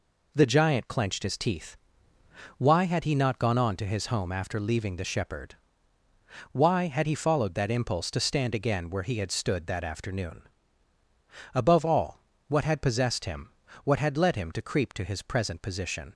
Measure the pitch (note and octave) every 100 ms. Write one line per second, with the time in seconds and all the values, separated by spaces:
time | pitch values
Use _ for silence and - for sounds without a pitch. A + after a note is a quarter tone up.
0 | _ _ _ C#3 C#3 C3+ D#3+ C3 - -
1 | G2+ - G2 - B2+ D#2+ - - _ _
2 | _ _ _ - - - B2 E3 F#3 F3
3 | D3+ C#3+ C3+ - A#2 A#2+ A#2+ F#2 G2 G#2+
4 | - A#2 F2 F#2+ F#2 A2 G#2 A#2 G#2+ F2
5 | F#2 A2+ F2+ D2+ - - _ _ _ _
6 | _ _ _ - - B2+ D#3+ F3+ F3+ C3+
7 | D3+ D3+ D#3+ D#3 G2+ F2 G2+ A#2+ B2 F2
8 | - B2+ - C#3+ B2 A2 A#2 G2 E2+ G2
9 | F#2+ A2+ F#2+ - - F#2 E2 F2+ E2 D#2
10 | G#2 F#2+ E2+ - - _ _ _ _ _
11 | _ _ _ - - B2+ A#2+ E3+ D#3+ D3
12 | D#2 - _ _ _ C#3+ D3 D#3 C#3 A#2
13 | B2 - - D2+ C#2 _ _ - - C#3
14 | D3+ C#3+ F3+ G#2 E2 A2 - D#3 A#2+ -
15 | F2+ G2 - B2+ G#2 F2 G#2 F#2 F2 -
16 | C#2